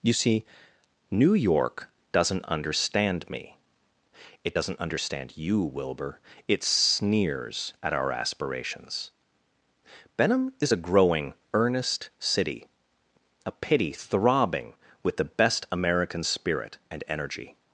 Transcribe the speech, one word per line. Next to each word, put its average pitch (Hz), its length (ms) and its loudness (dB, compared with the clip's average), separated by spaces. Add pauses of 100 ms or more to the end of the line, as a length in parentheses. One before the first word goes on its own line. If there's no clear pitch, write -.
You 117 120 2
see, 110 320 2 (640)
New 135 240 4
York 82 560 2 (220)
doesn't 92 340 2
understand 85 840 -2
me; - 260 -10 (880)
it 87 120 -6
doesn't - 280 -2
understand 73 560 -6
you, 92 260 0
Wilbur. 67 580 -6 (260)
It 101 160 2
sneers 85 1200 0
at 76 100 -2
our 67 200 0
aspirations. 62 1000 -8 (1040)
Benham 262 440 2
is 135 120 2
a 107 60 6
growing, 85 580 4 (180)
earnest 120 640 0
city 76 480 -2 (800)
a - 60 -6
pity 101 400 0
throbbing 98 800 0 (320)
with 90 120 0
the 80 80 0
best - 460 0
American 87 540 0
spirit - 520 -4 (140)
and 76 160 -10
energy. 73 480 -8 (180)